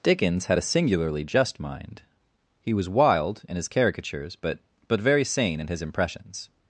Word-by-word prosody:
Dickens 90 - +2
had 90 -1 +3
a - - +2
singularly 80 - +1
just 130 - +1
mind. 70 -2 -12 0.6
He 115 - -2
was 95 -3 -1
wild 110 -2 +3
in 90 - -8
his 85 -1 -4
caricatures, - - -1
but - - -5 0.3
but 115 -3 +1
very 140 +2 +4
sane 105 - 0
in 75 0 -7
his 85 -1 -6
impressions. 80 -2 -5
90 Hz, 170 wpm, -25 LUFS, 80-130 Hz, 0.6 s, very